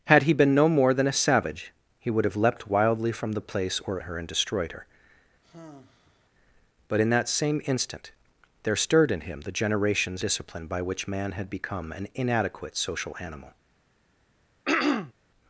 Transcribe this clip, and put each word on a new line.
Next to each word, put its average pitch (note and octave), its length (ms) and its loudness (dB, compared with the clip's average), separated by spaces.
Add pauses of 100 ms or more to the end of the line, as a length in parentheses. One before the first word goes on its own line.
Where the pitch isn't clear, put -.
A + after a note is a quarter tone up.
Had D3+ 180 8
he D#3 100 4
been C#3 220 6
no D3 120 6
more C3+ 260 4
than C3 140 2
a C3+ 60 0
savage, F2 600 0 (260)
he - 100 -4
would A2 160 2
have G2+ 100 0
leapt A2 320 0
wildly A2+ 440 2
from A2 220 -6
the G#2 80 -2
place F#2+ 400 -4
or F#2+ 220 -6
her E2+ 160 -8
and E2+ 80 -8
destroyed E2+ 460 -4
her. - 140 -16 (2000)
But G#2+ 120 0
in A2 100 4
that A#2+ 180 2
same D3+ 380 -2
instant - 460 -4 (520)
there G#2+ 120 2
stirred D#3+ 340 4
in E2+ 120 -2
him D2 180 -10
the G2 120 -10
generations G2+ 680 0
discipline E2+ 480 -6
by F2+ 140 -4
which F#2 260 -4
man G2 240 -4
had F#2+ 180 -8
become F#2 420 -8
an F#2 220 -10
inadequate A#2 640 -2
social E2 420 -6
animal. D#2 320 -12 (2000)